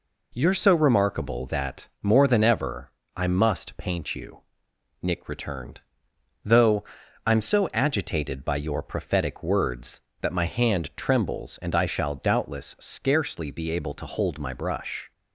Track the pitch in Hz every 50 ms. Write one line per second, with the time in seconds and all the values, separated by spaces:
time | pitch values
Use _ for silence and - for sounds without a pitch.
0 | _ _ _ _ _ _ - 123 131 180 190 - - 202 180 156 156 139 120 101
1 | 98 101 - - 76 - 127 120 127 127 147 143 135 135 - - - _ _ _
2 | - 101 107 135 143 - 123 104 110 113 113 - - 64 58 62 64 _ _ _
3 | _ _ _ - 92 90 90 92 110 113 92 - - - - - - 92 90 85
4 | 78 - - - - - 80 - _ _ _ _ _ _ _ _ _ _ _ _
5 | - 90 85 - - - 73 - - - 69 67 64 60 73 - _ _ _ _
6 | _ _ _ _ _ _ _ _ _ 104 113 120 120 110 107 101 - - - -
7 | - - _ _ _ 113 113 110 - - - 208 196 - - 110 127 147 - 104
8 | - - - 78 71 73 69 67 67 - 71 71 73 78 71 73 - - - 82
9 | - _ - 95 85 76 - - - 85 98 101 80 65 62 62 60 - - -
10 | _ _ _ _ - 85 85 90 87 85 - 117 120 117 101 87 82 - _ -
11 | - - 131 123 104 76 64 52 57 - - - 87 90 - 87 92 87 - -
12 | 82 73 73 69 - 101 107 120 - - 143 139 143 - - _ - - - -
13 | - 135 143 160 151 - - - 80 73 69 - 80 82 82 85 73 78 - -
14 | 78 73 - - 104 90 76 - 71 65 64 - 80 90 87 - - - - -
15 | - - _ _ _ _